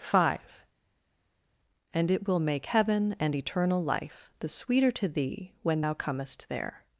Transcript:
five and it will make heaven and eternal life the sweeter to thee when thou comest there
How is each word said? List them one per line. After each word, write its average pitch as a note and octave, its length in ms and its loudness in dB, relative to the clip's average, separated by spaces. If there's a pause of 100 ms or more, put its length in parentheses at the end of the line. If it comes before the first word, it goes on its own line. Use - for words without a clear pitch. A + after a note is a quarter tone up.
five - 380 2 (1600)
and E3+ 160 2
it F#3 160 0
will F3+ 140 2
make D3 260 -2
heaven G#3 560 2
and D3+ 140 2
eternal F3+ 500 0
life - 540 -4
the D#3 100 -6
sweeter B3+ 440 2
to G3 160 -2
thee D3+ 440 -4 (100)
when D#3 200 0
thou D3+ 140 0
comest - 540 -6
there - 380 -8 (140)